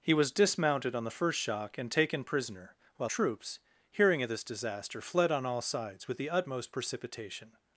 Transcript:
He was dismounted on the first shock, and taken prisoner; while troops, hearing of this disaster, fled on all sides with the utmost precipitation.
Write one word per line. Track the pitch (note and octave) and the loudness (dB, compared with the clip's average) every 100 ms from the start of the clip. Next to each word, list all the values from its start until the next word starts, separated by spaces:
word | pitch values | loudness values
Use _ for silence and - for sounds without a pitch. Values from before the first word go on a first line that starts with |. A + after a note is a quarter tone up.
He | - | 4
was | D#3 C#3 | 4 4
dismounted | - G3 - D#3 C#3 B2+ | 4 4 4 2 2 0
on | A#2+ | -2
the | A2+ | -4
first | - E3+ D#3 | 0 0 0
shock, | - G#2+ G#2+ - | -2 -2 -4 -6
and | A#2+ | 0
taken | D#3+ D#3+ D3+ | 2 2 0
prisoner; | B2+ C#3+ A#2+ F#2 F2+ _ _ | 0 -2 -2 -10 -16 _ _
while | _ A#2+ | _ -2
troops, | - F3+ G#2 - - _ _ _ | 2 0 0 -10 -14 _ _ _
hearing | - G3+ D#3+ | 4 4 4
of | A#2+ | 0
this | A2+ | -4
disaster, | - G#2+ A2+ G2+ - A2+ | -6 -6 -4 -6 -8 -10
fled | - F3 F3 | 0 2 4
on | D3 B2+ | 2 0
all | B2 | -2
sides | - B2+ A2 F#2+ - | -2 -4 -6 -10 -8
with | B2 | -4
the | C#3+ | 0
utmost | F3 F3+ C3 - | -2 0 -6 -6
precipitation. | C3+ - B2+ A#2+ - G#2 - A2+ _ _ | -6 -6 -8 -8 -10 -10 -12 -16 _ _